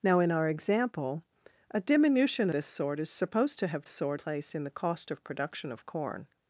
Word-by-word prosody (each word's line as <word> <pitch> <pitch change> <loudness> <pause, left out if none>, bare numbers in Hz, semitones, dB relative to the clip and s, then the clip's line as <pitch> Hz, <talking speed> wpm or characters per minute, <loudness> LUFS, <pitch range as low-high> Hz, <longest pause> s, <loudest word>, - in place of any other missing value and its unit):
Now, 185 -3 +6
in 175 -1 +5
our 160 -1 +2
example, 160 - 0 0.5
a 215 - +1
diminution 275 -3 +5
this 145 -1 -1
sort 145 +1 -3
is 155 +1 -3
supposed 225 - +1
to 195 - +1
have 150 -3 -6
sort 145 +1 -3
place 145 0 -6
in 155 - -3
the 140 - -6
cost 170 +3 -3
of - - -6
production - - -6
of - - -14
corn. - - -6
170 Hz, 195 wpm, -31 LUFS, 150-215 Hz, 0.5 s, Now